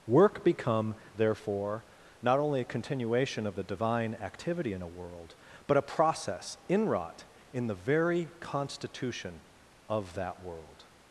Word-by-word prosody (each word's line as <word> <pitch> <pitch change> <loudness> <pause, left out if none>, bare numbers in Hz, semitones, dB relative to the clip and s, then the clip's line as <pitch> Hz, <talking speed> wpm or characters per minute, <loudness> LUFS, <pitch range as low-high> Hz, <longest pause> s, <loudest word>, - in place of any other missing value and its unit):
Work 180 - +7
become, 110 -10 +2 0.2
therefore, 105 0 0 0.4
not 125 +3 +5
only 145 -3 +2
a - - -4
continuation 120 -1 -1
of 100 - -6
the 100 - -4
divine 115 +2 -1
activity 115 - -4
in 90 -1 -7
a - - -7
world, 85 -1 -14 0.3
but 145 - +5
a 140 - +6
process 160 -1 0
inwrought 205 +4 +1 0.3
in 120 -1 -2
the 105 - -2
very 165 - +2
constitution 130 - -5 0.5
of 105 -5 -3
that 95 -1 -6
world. 80 -4 -14
115 Hz, 135 wpm, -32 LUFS, 100-140 Hz, 0.5 s, Work